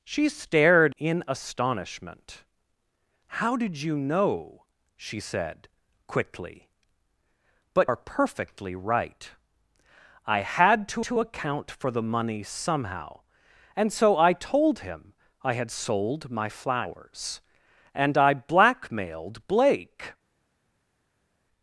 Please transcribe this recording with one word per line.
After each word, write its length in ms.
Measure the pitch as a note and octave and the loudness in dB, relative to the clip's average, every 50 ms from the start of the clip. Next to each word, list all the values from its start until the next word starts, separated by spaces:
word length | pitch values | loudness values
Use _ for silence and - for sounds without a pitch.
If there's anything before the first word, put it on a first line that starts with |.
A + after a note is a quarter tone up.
| _ | _
She 260 | - - D4 D4+ D4 | -6 -2 0 0 0
stared 640 | - - - - - D#3 D3 E3+ F3+ E3+ D#3+ D3 C3 | 0 -4 -8 2 4 6 6 8 8 8 6 4 2
in 280 | _ D3 D#3+ E3 F3 - | _ -2 -2 -2 -2 -2
astonishment. 1160 | - C3+ - - - - - A#2+ B2 B2 G2+ E2+ - - - F#2+ E2+ D#2+ _ _ - - - _ _ _ _ _ _ _ _ _ _ _ _ _ _ _ _ _ | -4 -6 -6 -8 -12 -4 -2 -2 -2 0 -4 -6 -10 -12 -14 -14 -16 -18 _ _ -20 -20 -20 _ _ _ _ _ _ _ _ _ _ _ _ _ _ _ _ _
"How 280 | _ - - G3+ A3+ B3+ | _ -8 -4 -2 -2 -2
did 260 | A#3+ A#3 G#3 E3 C#3 | -2 -4 -4 -6 -6
you 160 | C#3+ E3 D3+ | -4 -4 -2
know?" 680 | C#3+ C#3 C3+ D3+ F#3 G3+ E3+ G#2+ E2+ D2+ - - - _ _ _ _ _ _ _ | -2 -2 0 0 2 2 2 0 -2 -6 -12 -20 -20 _ _ _ _ _ _ _
she 240 | _ - - - G#2+ | _ -14 -10 -10 -10
said, 480 | - - - G2+ E2+ D#2 D#2 - - _ _ _ _ _ _ _ _ | -8 -6 -4 -4 -4 -6 -8 -14 -20 _ _ _ _ _ _ _ _
quickly. 640 | - - C3+ A2 _ - - F2+ D#2+ D#2+ E2 _ _ _ _ _ _ _ _ _ _ _ _ _ _ _ _ _ _ _ _ _ _ _ | -6 -4 -4 -4 _ -10 -14 -14 -14 -16 -18 _ _ _ _ _ _ _ _ _ _ _ _ _ _ _ _ _ _ _ _ _ _ _
"But 160 | F#3+ F3+ | 0 2
are 100 | - A#2+ | 2 0
perfectly 760 | - _ - - - C#4 - - - G2 - _ - G2+ F#2 F2+ | -4 _ -6 0 0 0 0 0 -6 -8 -8 _ -12 -10 -10 -8
right. 560 | F#2 F#2 G#2+ A#2 A2+ F2 - _ _ - - - _ _ _ _ _ _ _ _ _ _ _ _ _ - - _ - _ | -8 -2 0 0 0 0 -2 _ _ -20 -20 -20 _ _ _ _ _ _ _ _ _ _ _ _ _ -20 -20 _ -14 _
I 140 | A2 G#2+ G2+ | -2 -2 -2
had 480 | G2 - - - F3 G3 A#3 A3 G3+ - | -2 -4 2 4 6 6 6 2 0 -8
to 160 | - A3+ A3+ | -6 -8 -6
to 160 | - B3 A3+ | -2 -2 -2
account 500 | A3+ A3+ - - - D3 C#3+ D3 - - | -4 -4 -8 -8 -6 -4 -4 -6 -8 -12
for 220 | - _ - C3 | -14 _ -6 -2
the 120 | A#2 A#2+ | -2 -2
money 420 | A2+ A2+ A#2 A#2 A2+ A2+ A2 G#2+ G2 | -2 0 -2 -2 -2 -2 -6 -8 -10
somehow, 760 | - - - - - D#3+ C#3+ A#2+ F#2+ F#2 E2+ D2+ D2 - - _ _ _ _ _ _ _ _ _ _ _ | -12 -12 -6 -4 -2 -2 -2 -4 -6 -8 -10 -12 -14 -18 -20 _ _ _ _ _ _ _ _ _ _ _
and 160 | F#3 G#3+ A3 | -2 -2 -2
so 260 | - - A#3 G#3+ G3+ | 0 4 4 4 6
I 160 | D3+ D#3+ F3 F3+ | 6 6 4 4
told 460 | - - - - C#4+ D#4 D#4 B3+ - | 2 -2 0 2 4 4 4 2 0
him 340 | - F#2+ E2 D2+ - F#2 _ _ _ _ _ _ | -6 -10 -10 -12 -14 -20 _ _ _ _ _ _
I 120 | - C3 A#2+ | -4 -4 -2
had 180 | B2 A#2+ A#2 | -2 -4 -6
sold 580 | - - - - A2 G2 G2+ A2 C#3 D#3+ D#3 B2+ | -8 -8 -4 -2 0 0 0 -2 -4 -6 -8 -8
my 180 | A#2+ A2 G#2+ | -6 -6 -6
flowers. 960 | G#2+ - - - C#3 B2+ A#2+ G#2+ F2 E2 - - _ _ - - - - - _ _ _ _ _ _ _ _ _ _ _ | -6 -8 -8 -6 -4 -4 -2 -4 -6 -10 -14 -20 _ _ -12 -12 -12 -12 -12 _ _ _ _ _ _ _ _ _ _ _
And 240 | - C#3 C#3+ C#3 D3+ | 0 0 2 4 6
I 160 | C#3 C#3 C#3 | 6 6 4
blackmailed 1080 | C3 - - D#3 F#3 G#3 A#3 - - - - A2+ G#2+ F#2+ E2+ D#2+ D#2+ E2 F#2+ A2 A#2 _ | 2 -2 2 6 8 8 6 6 0 -8 -6 -6 -6 -4 -6 -8 -10 -10 -12 -14 -16 _
Blake! 680 | - F3+ A3+ C4 C#4+ A3+ F#2+ F2 _ _ - - - - _ _ _ _ _ _ _ _ _ _ _ _ _ _ _ _ _ _ _ _ _ _ _ _ _ _ _ _ _ | 0 2 4 4 4 2 2 -4 _ _ -18 -18 -18 -18 _ _ _ _ _ _ _ _ _ _ _ _ _ _ _ _ _ _ _ _ _ _ _ _ _ _ _ _ _